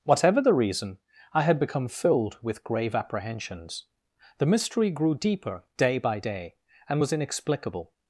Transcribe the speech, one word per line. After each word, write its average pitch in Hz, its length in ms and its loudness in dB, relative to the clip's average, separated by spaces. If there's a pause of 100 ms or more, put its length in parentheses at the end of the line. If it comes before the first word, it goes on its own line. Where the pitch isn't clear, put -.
Whatever 175 380 4
the 262 120 4
reason, 101 440 0 (360)
I 156 100 2
had 156 160 4
become 139 280 -2
filled 120 540 0
with 110 220 -6
grave 113 320 -2
apprehensions. 107 880 -8 (540)
The 147 60 2
mystery 214 440 2
grew 156 260 2
deeper 107 480 -4 (140)
day 131 220 2
by 110 200 -2
day, 98 380 -8 (340)
and 147 140 0
was 143 120 0
inexplicable. 139 840 -4 (160)